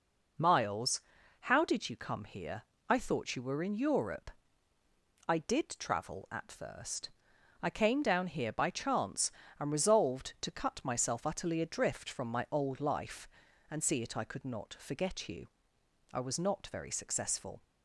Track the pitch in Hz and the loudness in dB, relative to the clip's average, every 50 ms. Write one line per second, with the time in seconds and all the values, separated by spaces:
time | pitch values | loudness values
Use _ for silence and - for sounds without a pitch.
0 | _ _ _ _ _ _ _ - 156 170 175 139 113 101 101 107 123 - - - | _ _ _ _ _ _ _ 2 6 6 8 6 6 2 -2 -2 0 0 -2 -2
1 | _ - - - - - _ _ - - 240 294 339 - 339 220 - - 233 - | _ -14 -20 -20 -20 -20 _ _ 2 4 6 6 6 4 2 0 0 -4 -8 -8
2 | - - 123 107 104 - - 104 85 76 87 107 - _ _ _ _ - - 254 | -4 -4 -4 -4 -6 -10 -10 -8 -6 -6 -6 -6 -8 _ _ _ _ 0 0 2
3 | - - 165 117 - - - 135 120 131 139 147 175 196 208 208 269 302 285 151 | 2 0 -2 -2 0 -4 -8 -6 -4 -4 -4 -2 -2 -2 -2 0 0 2 2 2
4 | 117 98 80 - _ - - _ _ _ _ _ _ _ _ _ _ _ _ _ | 0 -2 -4 -6 _ -14 -18 _ _ _ _ _ _ _ _ _ _ _ _ _
5 | _ _ _ _ - - 165 165 - - 226 294 - - - _ - - 110 82 | _ _ _ _ 0 0 0 0 2 0 0 0 0 -2 -8 _ -2 -2 0 -2
6 | - - 76 95 - _ - 110 - - - - - - - - 113 - - - | -2 -6 -10 -10 -10 _ -8 -8 -8 -10 -12 -10 -10 -10 -10 -10 -8 -8 -8 -8
7 | - - - _ _ _ _ _ _ _ _ - - 175 - - 220 214 254 285 | -8 -12 -16 _ _ _ _ _ _ _ _ -4 -4 -4 2 4 4 4 4 4
8 | 294 226 185 180 185 180 - 156 123 107 - - 139 175 - - - 277 262 196 | 4 4 2 2 2 -2 -2 -2 -2 -2 0 0 0 0 0 -2 0 2 2 2
9 | 117 95 - - - - - - - - - - 147 147 151 151 147 208 214 220 | 0 0 0 -2 -2 -2 -2 -10 -20 -20 -8 -4 -2 0 2 2 6 8 8 8
10 | 175 135 127 131 - - - _ - - - - - 262 - - - 139 120 120 | 8 4 0 -2 -8 -12 -8 _ -6 -6 -4 -2 -4 -4 -4 -2 -4 -2 0 0
11 | - - 117 120 - 151 156 - - 170 165 165 165 160 - - 262 185 123 - | 2 0 0 0 -2 -4 -4 -2 -2 0 2 0 0 -2 0 2 2 2 2 -2
12 | - - - - 127 117 117 120 120 - - 151 143 135 131 - 143 147 120 76 | -10 -10 -6 -4 -4 -2 0 -2 -2 0 0 0 0 0 -2 0 0 0 0 0
13 | - - - - - - - - - - _ _ _ - 151 160 - - 170 123 | -2 -6 -10 -14 -14 -18 -20 -20 -20 -20 _ _ _ -8 -4 -2 0 2 2 0
14 | 113 - - 123 110 - - 135 - 131 120 107 - _ - - - - 139 - | 0 -2 -4 -4 -4 -4 -8 -8 -6 -6 -6 -6 -8 _ -14 -16 -8 -8 -2 -2
15 | 185 185 - - - - - - - - _ _ _ _ _ _ _ _ _ _ | -2 -2 -2 -6 -8 -8 -8 -10 -12 -14 _ _ _ _ _ _ _ _ _ _
16 | _ _ - 127 127 131 123 - 175 196 196 - - - - 95 71 65 - - | _ _ -4 -4 -2 -2 -2 0 0 0 0 -2 -6 -10 -8 -8 -6 -6 -8 -8
17 | - - - - 107 - - - - 98 - - _ _ _ _ | -6 -4 -4 -4 -2 -2 -2 -4 -4 -10 -12 -12 _ _ _ _